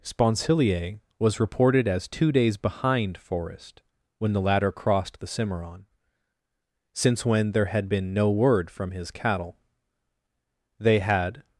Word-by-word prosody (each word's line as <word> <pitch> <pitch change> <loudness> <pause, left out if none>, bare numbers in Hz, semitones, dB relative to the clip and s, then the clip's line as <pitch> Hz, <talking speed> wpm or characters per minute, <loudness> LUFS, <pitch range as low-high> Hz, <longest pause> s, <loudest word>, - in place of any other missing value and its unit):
Sponsilier 110 - +1 0.2
was 110 0 +1
reported 130 +4 +3
as 95 -1 -2
two 160 -2 +1
days 120 -6 +3
behind 110 -3 -1
Forrest 85 -3 -9 0.4
when 110 -1 -1
the 100 - 0
latter 100 0 +2
crossed 95 -3 -2
the 95 - -11
Cimarron, 90 -2 -6 1.1
since 120 -4 +1
when 110 -2 +2
there 105 0 +2
had 100 0 -3
been 95 -1 -2
no 105 0 +3
word 105 -5 +3
from 95 -2 -8
his 90 -2 -10
cattle. 90 -2 -3 1.2
They 110 0 +4
had 100 +6 -1
105 Hz, 135 wpm, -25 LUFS, 95-115 Hz, 1.2 s, They